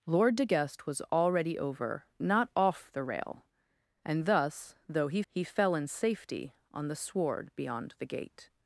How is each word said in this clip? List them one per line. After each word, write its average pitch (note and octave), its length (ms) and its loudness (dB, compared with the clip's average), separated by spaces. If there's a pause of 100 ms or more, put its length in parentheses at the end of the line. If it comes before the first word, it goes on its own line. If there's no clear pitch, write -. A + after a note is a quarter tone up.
Lord G3 260 4
De A#3+ 140 2
Guest D3 400 0
was C#3+ 120 -4 (120)
already E3+ 480 2
over, C3 460 -4 (140)
not G3+ 380 2
off F#3+ 340 2
the C#3 120 -6
rail; - 420 -6 (580)
and D#3 220 0
thus, D#3+ 500 0 (140)
though D3+ 180 0
he F#3 200 -2
he F3+ 160 -6
fell F#3 320 2
in D3 140 -2
safety C#3 640 -4 (200)
on D3 140 -6
the D3 80 -6
sward - 640 -4
beyond B2 420 -8
the C3 80 -8
gate. - 440 -12 (160)